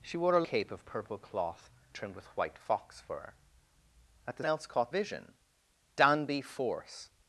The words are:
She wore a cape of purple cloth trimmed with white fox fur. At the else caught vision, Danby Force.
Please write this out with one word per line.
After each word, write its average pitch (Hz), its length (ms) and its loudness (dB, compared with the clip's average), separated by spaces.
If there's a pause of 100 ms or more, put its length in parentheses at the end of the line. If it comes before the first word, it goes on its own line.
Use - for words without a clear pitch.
She - 160 -8
wore 175 160 4
a 170 100 6
cape 113 280 0
of 95 140 -12
purple 107 320 -6
cloth - 520 -6 (240)
trimmed 101 220 -8
with 92 100 -16 (120)
white 82 200 -2
fox - 440 -2
fur. - 320 -10 (920)
At 123 100 -10
the 139 80 -6
else 156 220 0
caught 120 240 0
vision, 160 460 -6 (640)
Danby 143 440 6
Force. - 720 -6 (200)